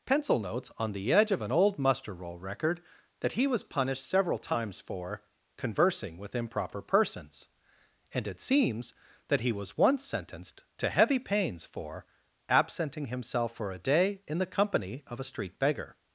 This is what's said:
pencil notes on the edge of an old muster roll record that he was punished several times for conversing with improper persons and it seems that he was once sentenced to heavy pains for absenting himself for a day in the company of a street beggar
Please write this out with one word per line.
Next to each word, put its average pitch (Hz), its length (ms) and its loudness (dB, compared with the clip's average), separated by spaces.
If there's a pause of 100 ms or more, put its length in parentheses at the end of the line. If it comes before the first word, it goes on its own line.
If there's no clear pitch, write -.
pencil 262 340 2
notes 101 380 -4
on 110 160 -2
the 101 200 0
edge 208 180 4
of 180 100 0
an 107 100 -2
old 180 260 4
muster 131 360 0
roll 87 260 -8
record 127 440 -2 (380)
that - 120 0
he 254 140 0
was 262 160 0
punished 131 420 -2
several 180 340 0
times 113 420 -2
for 92 420 -6 (340)
conversing 113 600 0
with 98 160 -10
improper 104 480 -2
persons - 680 0 (600)
and 113 160 -2
it 92 140 -6
seems 143 540 0 (320)
that 135 140 2
he 120 100 2
was 101 260 -4
once 143 260 4
sentenced 90 600 -8 (140)
to 107 120 0
heavy 170 300 4
pains 151 480 -2
for 80 400 -10 (420)
absenting 147 600 2
himself 120 440 -2
for 101 180 -4
a 92 60 -6
day 175 500 2
in 156 120 -2
the 185 80 0
company 147 580 0
of 117 140 -8
a 131 100 -6
street 98 300 -6
beggar 131 380 0 (180)